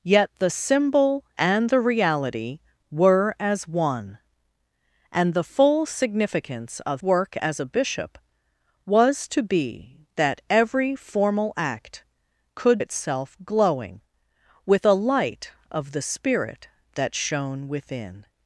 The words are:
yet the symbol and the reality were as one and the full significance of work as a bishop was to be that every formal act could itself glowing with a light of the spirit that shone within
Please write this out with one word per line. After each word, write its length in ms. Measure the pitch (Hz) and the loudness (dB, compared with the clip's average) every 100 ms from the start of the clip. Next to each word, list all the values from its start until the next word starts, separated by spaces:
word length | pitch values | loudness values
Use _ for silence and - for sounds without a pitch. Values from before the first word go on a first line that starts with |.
yet 280 | 175 208 196 _ | 4 4 4 _
the 100 | 185 | -2
symbol 760 | - - 277 285 277 277 277 _ - | -2 0 2 4 4 2 0 _ -2
and 320 | 175 202 233 | 0 2 2
the 100 | 262 | 2
reality 800 | 233 226 175 151 135 113 113 143 _ _ _ | 2 2 0 0 -4 -6 -8 -12 _ _ _
were 460 | 151 190 185 208 - | 2 4 4 0 -4
as 280 | 202 202 - | -4 -4 -4
one 500 | 165 156 123 101 104 _ _ _ _ _ _ _ _ _ | -2 0 -2 -8 -16 _ _ _ _ _ _ _ _ _
and 220 | 175 175 | 0 2
the 100 | 170 | 0
full 420 | 165 - 277 302 | -2 4 4 4
significance 960 | 311 - 247 208 208 170 - 120 117 - | -2 -4 -2 0 -2 -2 -6 -12 -10 -10
of 180 | - 139 | -8 -4
work 340 | 185 180 196 - | 0 0 0 -4
as 240 | 156 151 | -4 -4
a 60 | 131 | -4
bishop 520 | - 269 - 80 - _ _ _ _ _ _ - | -2 -2 -6 -10 -12 _ _ _ _ _ _ 2
was 420 | 214 247 285 - | 4 4 2 -4
to 140 | - | -4
be 640 | 214 185 127 104 87 - _ - | 0 0 0 -8 -18 -20 _ -2
that 260 | 147 - _ | -2 -2 _
every 460 | 214 226 262 262 269 | 2 4 0 -2 -4
formal 580 | - 208 202 208 214 - | -4 0 2 0 -2 -4
act 480 | 151 110 - - _ _ _ _ _ - | -4 -6 -12 -20 _ _ _ _ _ -2
could 260 | 240 233 | 2 2
itself 600 | - - - 131 135 _ | 0 -6 -4 -4 -6 _
glowing 560 | 185 214 202 135 101 90 _ _ _ _ _ _ | -4 2 2 2 -6 -14 _ _ _ _ _ _
with 200 | - 196 | 2 4
a 80 | 214 | 6
light 580 | 196 226 269 143 - - _ _ | 4 2 0 0 -6 -18 _ _
of 200 | 160 139 | -8 -6
the 100 | 143 | -8
spirit 680 | - - 262 226 110 - - _ _ | -6 -4 -2 -2 -4 -10 -20 _ _
that 200 | - 135 | -4 -4
shone 520 | - - 147 135 135 139 | -2 -4 -4 -4 -8 -8
within 600 | 143 - 131 101 92 - _ | -8 -8 -10 -10 -14 -20 _